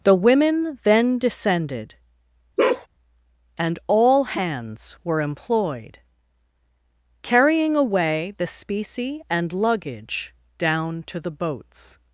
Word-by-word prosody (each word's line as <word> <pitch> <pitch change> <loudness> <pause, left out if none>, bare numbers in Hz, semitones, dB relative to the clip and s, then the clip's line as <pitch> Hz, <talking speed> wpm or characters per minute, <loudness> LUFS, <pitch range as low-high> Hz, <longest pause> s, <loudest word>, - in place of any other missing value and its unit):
The 195 -1 +8
women 300 - +3
then 230 +4 +4
descended, 170 - -1 1.6
and 165 0 -2
all 245 +8 +5
hands 125 - -6
were 160 -3 -1
employed 150 - -3 1.2
carrying 305 +5 +4
away 190 - +1
the 175 - -2
specie 245 - -6
and 170 0 -1
luggage 170 - -3 0.2
down 160 +1 -1
to 175 - -7
the 175 +2 -7
boats. 145 - -8
185 Hz, 95 wpm, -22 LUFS, 160-245 Hz, 1.6 s, The